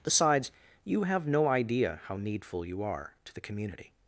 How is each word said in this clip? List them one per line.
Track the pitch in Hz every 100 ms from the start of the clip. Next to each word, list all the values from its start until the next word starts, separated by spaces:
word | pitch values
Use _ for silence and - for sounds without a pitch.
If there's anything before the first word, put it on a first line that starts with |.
Besides, | - - 156 143 127 - - _
you | - 196
have | 190 190 147
no | 147 151
idea | 127 117 120 101 78 -
how | 95
needful | 104 104 - 90
you | 85 92
are | 104 78 76 _
to | -
the | 90
community. | - 104 104 - - _